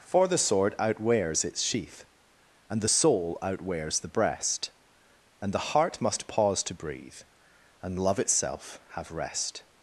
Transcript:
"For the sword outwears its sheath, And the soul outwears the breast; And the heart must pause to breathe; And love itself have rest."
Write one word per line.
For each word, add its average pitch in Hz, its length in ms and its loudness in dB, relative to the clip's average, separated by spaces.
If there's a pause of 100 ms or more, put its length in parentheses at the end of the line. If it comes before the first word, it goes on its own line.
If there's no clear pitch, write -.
"For 185 260 4
the 180 100 2
sword 101 400 4
outwears 107 680 2
its - 160 -4
sheath, - 440 -4 (640)
And 110 120 0
the 107 80 0
soul 92 560 4
outwears 87 560 -2
the - 80 -8
breast; - 640 0 (720)
And 98 120 -4
the 98 60 -2
heart - 420 0
must - 260 -2
pause 101 360 2
to - 100 -8
breathe; 67 480 -12 (600)
And 92 180 -6
love 95 200 2
itself - 600 -2 (100)
have 82 200 -8
rest." - 520 -6 (200)